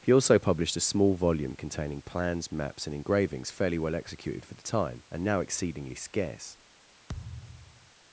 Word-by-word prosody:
He - - +3
also 130 -4 +9
published 85 -4 +1
a 85 - +4
small 100 -1 +5
volume 80 -7 +1
containing 75 -1 -6
plans, 85 +1 -3
maps 75 -3 -5
and 75 - -6
engravings, 75 -4 0
fairly 90 -4 0
well 80 0 -1
executed 85 - -7
for - - -16
the - - -20
time, - - -2
and 85 +4 -5
now 105 -2 +2
exceedingly 75 -7 -4
scarce. - - -5
85 Hz, 155 wpm, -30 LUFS, 75-95 Hz, -, also